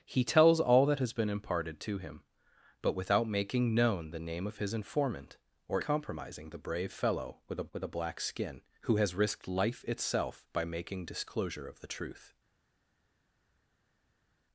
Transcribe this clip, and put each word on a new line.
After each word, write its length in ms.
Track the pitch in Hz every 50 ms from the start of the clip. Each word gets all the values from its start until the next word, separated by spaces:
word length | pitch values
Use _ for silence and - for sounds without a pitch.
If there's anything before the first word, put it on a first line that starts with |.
| _
He 180 | - - 131 123
tells 360 | - - 160 156 165 165 160
all 260 | - 123 123 127 139
that 120 | 147 147 -
has 140 | 131 113 -
been 160 | - 110 104
imparted 500 | 104 104 - - 92 85 82 82 80 -
to 160 | - - 104
him; 260 | 95 90 76 73 78 _ _ _ _ _ _ _ _ _ - _ _
but 140 | - 101 82
without 320 | 92 92 - 101 110 117
making 480 | 113 104 101 101 101 - 123 123 117 110
known 360 | 117 120 117 101 87 80 78
the 80 | 80 82
name 280 | 82 82 82 85 92
of 100 | 104 -
his 160 | - 104 98 107
informant, 640 | 110 104 - - 151 143 131 95 69 - - - _ _ _ _ _ _
or 140 | - 92
compromising 720 | 92 - - 147 151 147 - 85 73 67 - 82 - 78 80
the 80 | 82
brave 340 | 80 - 82 82 87 95 95
fellow 480 | - - - 117 98 78 65 65 - _ _
with 120 | _ 92 82
a 120 | 80 -
with 120 | - 87 87
a 120 | 82 -
black 260 | 85 82 82 - -
skin, 420 | - - - - 107 85 67 65 _ _ _ _
who 140 | - - 110
has 180 | 104 107 92 87
risked 340 | 95 104 104 - _ - 95
life 360 | 90 92 98 113 135 - -
itself 600 | - 117 - - - - 110 80 64 - - _ _
by 120 | _ 87 82
making 420 | 85 82 85 85 - 98 92 87
disclosure 600 | - - - - - - 117 98 87 - 73 69
of 140 | 69 67 -
the 60 | -
truth. 480 | - - - 87 67 - - - - _ _ _ _ _ _ _ _ _ _ _ _ _ _ _ _ _ _ _ _ _ _ _ _ _ _ _ _ _ _ _ _ _ _ _ _ _ _ _ _ _ _ _ _